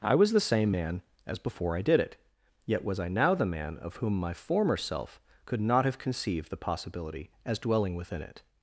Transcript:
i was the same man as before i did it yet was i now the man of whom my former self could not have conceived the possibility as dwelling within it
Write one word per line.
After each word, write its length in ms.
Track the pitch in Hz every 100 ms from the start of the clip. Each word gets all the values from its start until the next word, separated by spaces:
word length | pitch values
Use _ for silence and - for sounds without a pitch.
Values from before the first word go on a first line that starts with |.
i 140 | 104
was 160 | 139 208
the 80 | 220
same 320 | - 110 107
man 340 | 90 82 92 _ _
as 140 | - 80
before 380 | - - 87 85
i 40 |
did 200 | 113 156
it 160 | - - _ _ _ _
yet 200 | - 104
was 140 | 101 98
i 100 | 87
now 260 | 95 151
the 100 | 185
man 320 | 101 80 76 80
of 200 | 85 -
whom 200 | 110 98
my 160 | 87
former 440 | - - 185 208 95
self 440 | - 73 58 - _ _
could 160 | - 117
not 260 | 107 123 135
have 120 | -
conceived 540 | 135 123 - 85 -
the 60 | 82
possibility 760 | - 82 - 87 78 78 - _
as 140 | - 110
dwelling 380 | 117 110 98 87
within 260 | 87 85
it 200 | - - _ _